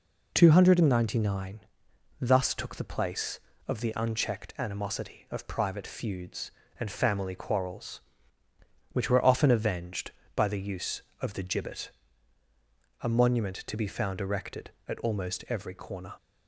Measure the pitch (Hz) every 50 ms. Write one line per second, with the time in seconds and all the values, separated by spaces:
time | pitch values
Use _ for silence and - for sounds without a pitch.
0 | _ _ _ _ _ _ _ - 175 165 151 180 185 180 180 165 170 143 127 117
1 | 113 110 - 117 107 104 98 98 95 95 101 107 - _ _ _ _ _ _ _
2 | _ _ - _ 131 117 127 131 131 - - - - - - - - - - -
3 | 101 90 92 - - - - - _ _ _ _ _ - 131 104 117 113 - 110
4 | 113 113 113 - - - 101 - - - - - 131 104 101 101 104 95 - -
5 | 107 - - - - _ 120 117 - - - - 107 98 95 101 - - - -
6 | - 107 95 92 90 90 - - - - _ _ _ _ _ - 117 101 - -
7 | 131 113 101 98 98 95 92 - - - 110 98 92 92 92 107 - - - -
8 | _ _ _ _ _ _ _ _ _ _ _ _ - _ _ _ _ _ - 127
9 | 113 - 123 127 - 127 127 - - 135 123 110 107 107 92 87 87 87 90 -
10 | - - - _ _ _ _ - 110 101 104 98 98 101 98 90 - - - -
11 | _ _ _ _ - 110 101 - 92 90 - 101 87 - - - - - _ _
12 | _ _ _ _ _ _ _ _ _ _ _ _ _ _ _ _ _ _ _ _
13 | - 120 117 120 123 123 123 120 107 95 90 - - - - 107 110 98 - -
14 | 110 98 95 95 98 95 101 95 - - - 104 - - _ _ _ - 113 -
15 | - 117 107 101 92 90 - - - - 123 101 - 98 90 - - - 107 90
16 | 92 95 98 - _ _ _ _ _